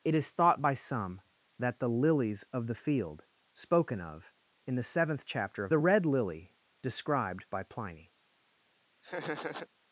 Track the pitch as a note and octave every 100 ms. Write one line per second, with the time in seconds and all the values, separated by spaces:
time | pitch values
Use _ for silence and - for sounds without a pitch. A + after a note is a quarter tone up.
0 | D#3+ D#3 C#3 - F3 A#2+ C#3+ C3 - B2+
1 | F#2+ F#2+ _ _ _ - B2 - B2 A#2
2 | D3+ D#3 A2+ G2+ - B2+ A#2 A#2 - C#3
3 | F2 D2+ _ _ _ - - E3+ D#3+ G#2+
4 | E2+ D#2 - _ _ _ - B2+ A#2+ E3+
5 | D#3+ C#3+ - B2+ G2 - G2 D#3+ E3+ G#3
6 | E3 C3+ G2+ D#2+ F2+ _ _ _ C3 -
7 | - C#3 G2+ F#2 - G2 G2 - G2+ D#2+
8 | E2 _ _ _ _ _ _ _ _ _
9 | - F3 C#3+ D3+ D#3+ D3+ E3+ _ _